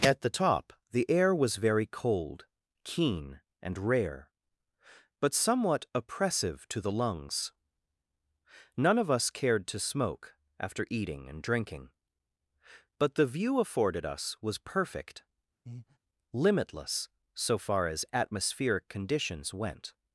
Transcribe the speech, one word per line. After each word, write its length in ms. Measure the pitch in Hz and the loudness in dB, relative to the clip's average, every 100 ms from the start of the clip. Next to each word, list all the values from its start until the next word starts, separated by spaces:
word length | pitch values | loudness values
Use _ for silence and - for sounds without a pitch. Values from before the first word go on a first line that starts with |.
At 180 | 135 135 | 6 4
the 100 | 120 | 0
top 440 | - 185 87 - - _ | 2 4 4 0 -20 _
the 180 | 123 - | 0 4
air 240 | 170 185 | 4 4
was 220 | 180 123 98 | 4 2 2
very 280 | 110 107 | 2 2
cold, 600 | 110 - 123 98 76 - - _ _ _ | 0 -2 0 0 -2 -10 -18 _ _ _
keen, 560 | - - 160 87 69 69 _ _ | -8 0 0 0 -6 -16 _ _
and 160 | 90 92 | -8 -4
rare, 540 | 101 127 90 69 - _ _ _ _ _ - - _ _ | 0 2 0 -6 -16 _ _ _ _ _ -20 -20 _ _
but 160 | 143 | 0
somewhat 520 | - - 254 208 143 - | 2 2 4 4 2 0
oppressive 760 | 123 - - 196 - 92 69 - | -6 -6 -2 0 0 -2 -4 -6
to 120 | 113 | -4
the 100 | 101 | -2
lungs. 600 | 104 120 85 71 - - _ _ _ _ _ _ _ _ _ _ - - - | 0 0 -2 -6 -6 -8 _ _ _ _ _ _ _ _ _ _ -20 -12 0
None 200 | 151 226 | 4 4
of 140 | 185 | 4
us 180 | 123 - | 2 0
cared 380 | - 131 110 90 | 0 2 2 0
to 120 | 107 | -6
smoke, 560 | - 143 110 67 - _ _ _ | -4 -2 -2 -2 -12 _ _ _
after 260 | 95 - - | -6 -4 -4
eating 400 | 113 92 71 67 | -4 -4 -6 -10
and 140 | 76 | -10
drinking, 460 | 95 117 107 71 65 _ _ _ _ _ _ _ - - _ _ | -2 -2 -2 -10 -14 _ _ _ _ _ _ _ -20 -20 _ _
but 200 | 147 - | 0 4
the 100 | 139 | 2
view 320 | 147 233 269 | 2 0 0
afforded 460 | 214 - 104 85 | 0 2 2 0
us 320 | 78 71 - - | -6 -6 -8 -6
was 220 | 107 98 | -6 -6
perfect; 600 | - 95 90 73 - - _ _ _ _ 120 120 - _ _ _ _ | -4 -4 -4 -6 -12 -20 _ _ _ _ -16 -14 -16 _ _ _ _
limitless, 720 | 120 180 196 - 78 71 - - _ _ | 2 4 4 0 -8 -6 -6 -8 _ _
so 240 | - - 110 | -8 0 0
far 280 | - 98 87 | 2 0 0
as 200 | 78 - | -2 -4
atmospheric 760 | 123 - 104 - - 131 98 _ | -2 -2 -2 -4 -2 0 0 _
conditions 640 | 104 98 147 - 82 69 | -8 -2 -2 -2 -6 -8
went. 440 | 95 104 - - _ _ | -6 -6 -8 -16 _ _